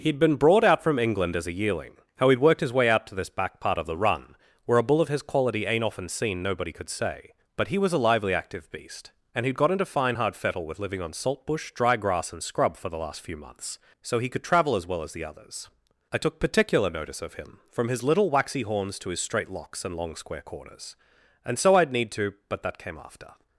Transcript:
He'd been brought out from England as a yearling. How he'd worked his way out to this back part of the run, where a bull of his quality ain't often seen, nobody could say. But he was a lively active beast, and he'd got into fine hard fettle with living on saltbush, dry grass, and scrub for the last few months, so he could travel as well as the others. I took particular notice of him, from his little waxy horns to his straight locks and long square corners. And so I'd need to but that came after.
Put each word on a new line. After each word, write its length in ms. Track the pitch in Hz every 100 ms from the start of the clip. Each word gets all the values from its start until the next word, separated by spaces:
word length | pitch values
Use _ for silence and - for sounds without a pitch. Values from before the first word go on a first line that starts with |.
He'd 160 | 156 143
been 180 | 160
brought 280 | 139 147 208
out 180 | 214 160
from 160 | 165 139
England 380 | 113 98 87
as 100 | 85
a 60 | 85
yearling. 460 | 87 104 85 62 - _ -
How 120 | 131
he'd 100 | 127
worked 220 | 151 160
his 120 | 139
way 160 | 127 120
out 160 | 113
to 80 | -
this 160 | 95 90
back 300 | - 92 _
part 180 | 104 87
of 80 |
the 100 | 78
run, 400 | 82 104 78 64 - _ _
where 140 | - 120
a 40 |
bull 160 | 117 151
of 100 | 160
his 120 | 143
quality 460 | - 143 127 107 98
ain't 160 | 113
often 260 | 113 - 90
seen, 320 | - 117 90
nobody 300 | 95 92 85
could 180 | - -
say. 440 | - 107 67 - _ _
But 120 | - 104
he 100 | 196
was 160 | 196
a 60 | 165
lively 340 | 113 113 101
active 380 | 87 - 95 -
beast, 400 | 78 - - - _ _
and 100 | 127
he'd 100 | 127
got 140 | 127 147
into 160 | 190
fine 300 | 190 147 127
hard 220 | 117 110 -
fettle 300 | 104 90 80
with 140 | 85
living 220 | 101 95
on 100 | 85
saltbush, 600 | - 127 143 - 156 -
dry 260 | - 120 123
grass, 340 | 101 87 -
and 100 | 85
scrub 360 | - - 120 82
for 100 | 92
the 80 | 82
last 240 | 78 -
few 160 | - 80
months, 420 | 65 - - - _ _
so 180 | - 120
he 100 | 127
could 120 | 135
travel 320 | - 175 151
as 120 | 104 85
well 180 | 87
as 80 | 78
the 140 | 82 78
others. 420 | 78 - - - _ _ _ _
I 40 | 123
took 220 | 156 _
particular 480 | - - 214 151 95
notice 300 | 80 73 76
of 140 | 80
him, 260 | - 73 - _
from 200 | - 117
his 120 | 123
little 280 | 123 165 196
waxy 320 | 135 - 147
horns 380 | 104 107 98 -
to 100 | 98
his 100 | 87
straight 300 | - 113 85
locks 340 | 92 78 -
and 140 | 95 85
long 180 | 85 78
square 240 | - 78
corners. 560 | - 76 67 - - - _ _ _ _
And 140 | 123 123
so 160 | 196
I'd 180 | 190 156
need 180 | 123 113
to 240 | - 104 - _
but 140 | 95
that 160 | 92 -
came 180 | 98 80
after. 360 | - - - - _